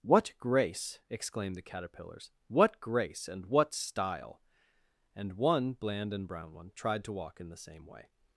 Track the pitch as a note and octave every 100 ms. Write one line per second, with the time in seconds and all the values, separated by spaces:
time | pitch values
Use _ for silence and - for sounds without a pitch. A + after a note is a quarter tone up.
0 | A2 G3 - - B2 C3 G2 - - -
1 | _ A2+ - A2+ G2 F#2 - F#2 F2+ -
2 | E2+ D#2+ - _ _ A#2+ A3 - A2 A#2
3 | G2+ - - F#2+ F#2 C#3 D3 - - -
4 | F#2+ E2 A#1 - _ _ _ _ _ _
5 | _ - G2+ F#2 C#3 D#3+ B2+ B2+ G#2+ G2+
6 | G#2 G2+ F#2 E2+ D#2+ E2 F2 - A2+ G#2+
7 | G2+ G2 D#2+ - F2 E2+ - F#2 D#2+ A1
8 | - _ _